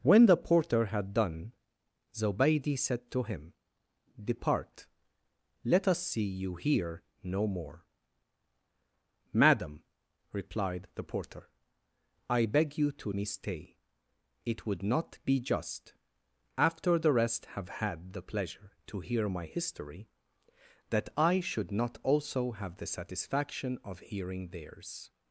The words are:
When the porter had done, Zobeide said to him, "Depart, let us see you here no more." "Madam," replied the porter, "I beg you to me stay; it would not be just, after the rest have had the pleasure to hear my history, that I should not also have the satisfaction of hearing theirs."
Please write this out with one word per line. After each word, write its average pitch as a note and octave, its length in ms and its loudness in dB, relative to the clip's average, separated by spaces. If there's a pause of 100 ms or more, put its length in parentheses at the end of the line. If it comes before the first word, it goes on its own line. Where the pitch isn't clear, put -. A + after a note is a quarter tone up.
When G#3+ 220 10
the F#3 120 8
porter D#3 480 4
had G2+ 280 -2
done, G2 400 0 (600)
Zobeide C3 640 2
said - 320 -4
to B2+ 100 0
him, F2 320 -8 (680)
"Depart, - 680 -2 (760)
let E3+ 240 2
us F3+ 120 2
see - 280 -2
you F#2+ 280 -4
here E2+ 480 0 (180)
no F#2+ 240 -2
more." D#2+ 400 -6 (1500)
"Madam," G#2 520 2 (500)
replied F#2+ 600 -4
the G#2 80 -8
porter, - 480 -8 (760)
"I A#2+ 200 2
beg C#3+ 320 0
you D3 140 2
to G#2 200 -6
me G2 100 -2
stay; E2+ 540 -8 (680)
it A2+ 180 -4
would F#2+ 160 -2
not A#2 440 -2
be C3+ 140 2
just, - 540 -6 (640)
after E3 400 2
the D#3 160 4
rest A#2+ 320 2
have F#2 240 -8
had F#2 440 -6
the F2+ 100 -8
pleasure G2 480 -6 (160)
to G2 140 -8
hear G#2+ 280 -2
my F2+ 160 -4
history, E2 640 -8 (800)
that - 260 0
I F3 240 4
should G#2 320 -4
not A#2 300 -2
also C3 520 0
have F#2+ 240 -8
the F2 100 -8
satisfaction B2+ 1000 -6
of F#2+ 140 -10
hearing F#2 480 -6
theirs." - 640 -14 (200)